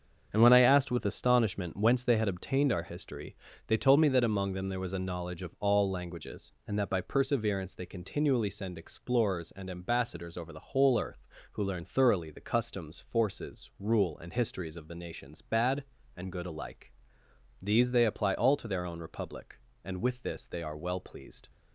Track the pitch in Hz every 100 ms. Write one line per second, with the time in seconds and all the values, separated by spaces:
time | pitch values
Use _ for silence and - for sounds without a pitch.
0 | _ _ _ 104 120 123 127 139 - 123
1 | 101 - 127 123 110 - 90 - 113 127
2 | - 113 107 90 - 135 143 90 - 82
3 | - 73 76 - - - - 110 131 143
4 | 156 131 117 104 98 95 95 92 92 92
5 | 92 90 87 87 90 _ 101 101 98 92
6 | 87 85 - - - _ - 104 98 95
7 | - 135 135 135 104 98 92 - 90 90
8 | 87 - 151 123 104 - 95 85 - -
9 | - 123 107 87 82 - 92 90 90 120
10 | 120 85 85 87 82 78 - 131 139 117
11 | 69 - - - - - 98 90 85 -
12 | 131 98 80 76 - 117 - 98 78 -
13 | - 117 107 - 78 65 - - 101 113
14 | 90 - 87 123 113 - 85 80 78 85
15 | 85 80 69 78 - 110 120 139 - _
16 | - - 95 92 87 78 62 - - -
17 | - _ _ _ - - 98 110 123 123
18 | 117 - 98 92 123 143 110 95 90 85
19 | 80 - 87 65 - - - _ - 92
20 | 117 123 90 80 - 87 80 76 87 90
21 | - 73 65 - - _ _